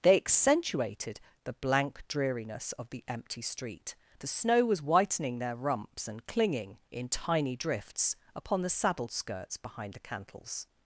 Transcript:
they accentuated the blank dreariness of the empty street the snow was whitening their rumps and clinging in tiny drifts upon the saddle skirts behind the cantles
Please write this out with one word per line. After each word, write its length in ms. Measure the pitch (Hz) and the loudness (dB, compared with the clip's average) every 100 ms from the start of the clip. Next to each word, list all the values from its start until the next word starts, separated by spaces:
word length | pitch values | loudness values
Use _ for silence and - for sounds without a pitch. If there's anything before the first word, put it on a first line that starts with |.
they 120 | 175 | 8
accentuated 1040 | 196 - - 269 311 - 143 113 101 - 104 - _ | 6 6 4 6 4 2 -2 -2 -4 -10 -10 -16 _
the 100 | - | -12
blank 500 | - 135 135 143 - - | -6 2 4 2 -6 -6
dreariness 640 | 147 135 123 110 107 - | 0 0 -2 -6 -8 -8
of 160 | - 117 | -10 -10
the 140 | 123 - | -10 -8
empty 340 | 123 - - | -8 -8 -8
street 540 | - - 123 98 - - _ - | -8 -6 -8 -10 -14 -14 _ -10
the 80 | 139 | -8
snow 380 | - 226 240 | -2 4 6
was 160 | 240 185 | 6 2
whitening 580 | 143 170 196 - 143 120 | 6 6 6 0 -2 -2
their 160 | 123 | -4
rumps 520 | 120 139 120 104 - - | -2 -2 -2 -4 -10 -10
and 180 | 107 - | -10 -4
clinging 500 | 226 220 131 98 113 _ | 0 2 0 -4 -14 _
in 160 | - 123 | -8 -4
tiny 460 | - - 165 139 | -4 2 2 2
drifts 600 | 123 160 113 - - - - _ | -2 -2 -4 -4 -4 -4 -4 _
upon 260 | - - 190 | -14 -2 0
the 80 | 180 | 0
saddle 380 | - 202 175 117 | 0 0 0 -4
skirts 500 | - - 95 98 - | -6 -6 -8 -8 -10
behind 360 | - - 104 | -10 -10 -10
the 60 | 98 | -10
cantles 680 | - 101 98 - - - - _ | -10 -10 -10 -16 -10 -10 -10 _